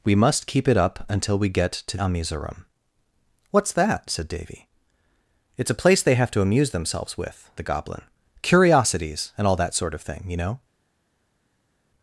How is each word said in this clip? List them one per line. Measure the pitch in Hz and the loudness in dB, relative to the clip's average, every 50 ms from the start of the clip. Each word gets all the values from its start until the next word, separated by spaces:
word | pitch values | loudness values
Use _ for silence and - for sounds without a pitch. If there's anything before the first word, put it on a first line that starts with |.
| _ | _
"We | 110 101 | 4 4
must | 101 110 139 147 - - | 4 4 4 2 0 -6
keep | - - 135 131 | -2 -2 0 2
it | 135 120 | 4 4
up | 98 87 95 - - - - | 4 2 2 0 -6 -8 -4
until | 107 98 - - 101 | -4 -2 0 0 0
we | 98 104 98 | 0 0 0
get | 92 - 87 90 - - - | 0 0 0 0 -2 -8 -10
to | - - | -10 -6
Amuserum." | - 98 95 90 85 80 - 82 73 - - - - - _ _ _ _ _ _ _ _ _ _ _ _ _ _ _ _ _ | -4 -2 -2 -2 -2 -4 -4 -6 -6 -8 -10 -12 -14 -20 _ _ _ _ _ _ _ _ _ _ _ _ _ _ _ _ _
"What's | - 202 202 - | 0 0 0 0
that?" | - 175 180 214 - - _ - | 0 0 2 2 0 -4 _ -8
said | - - 78 | -8 -8 -6
Davy. | - - 82 82 - - - _ _ _ _ _ _ _ _ _ _ _ _ _ _ _ _ _ _ _ | -6 -8 -10 -10 -12 -16 -20 _ _ _ _ _ _ _ _ _ _ _ _ _ _ _ _ _ _ _
"It's | - 123 - | -6 -4 -4
a | 120 - | -4 2
place | - 180 190 190 | 4 4 4 4
they | - 151 131 | 4 2 2
have | 120 127 - | 2 2 0
to | - 107 | 0 0
amuse | 95 98 107 131 147 123 | 2 2 2 2 0 0
themselves | - 85 82 - - - - - - | -2 -6 -6 -6 -6 -8 -8 -10 -10
with," | - - - - - - _ _ | -10 -10 -10 -10 -16 -20 _ _
the | - 82 | -12 -8
Goblin, | - 73 73 - - - - - _ _ _ _ _ _ - | -6 -6 -6 -6 -10 -14 -14 -16 _ _ _ _ _ _ -10
"curiosities, | - - 175 180 185 175 160 135 117 - - 85 82 78 76 - - - _ - | 0 4 6 6 8 8 6 4 4 2 -2 -4 -6 -6 -8 -10 -12 -12 _ 0
and | 104 98 | 2 2
all | 95 | 2
that | 87 87 - - | 2 0 -2 -2
sort | - 92 80 78 | -4 -4 -4 -6
of | 76 | -8
thing, | - - 76 - 90 92 | -10 -12 -12 -12 -10 -8
you | 87 | -6
know. | 87 87 92 120 135 _ _ _ _ _ _ _ _ _ _ _ _ _ _ _ _ _ _ _ _ _ _ _ _ _ _ _ _ | -4 -4 -6 -6 -8 _ _ _ _ _ _ _ _ _ _ _ _ _ _ _ _ _ _ _ _ _ _ _ _ _ _ _ _